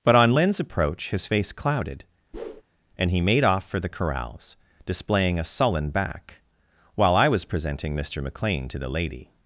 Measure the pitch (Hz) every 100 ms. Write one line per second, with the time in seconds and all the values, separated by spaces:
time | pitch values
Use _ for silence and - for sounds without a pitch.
0 | - 120 117 135 185 202 - - 76 82
1 | - 101 - 107 98 - - 143 80 67
2 | - _ _ - - - _ _ _ -
3 | 90 90 87 123 120 95 - 98 90 -
4 | 85 67 58 - - - _ _ - 92
5 | - 101 92 87 82 - 127 82 76 85
6 | 95 - - - _ _ _ _ _ -
7 | 95 90 147 107 - 85 76 73 80 73
8 | 71 76 67 - 110 78 65 - 65 78
9 | 85 64 - _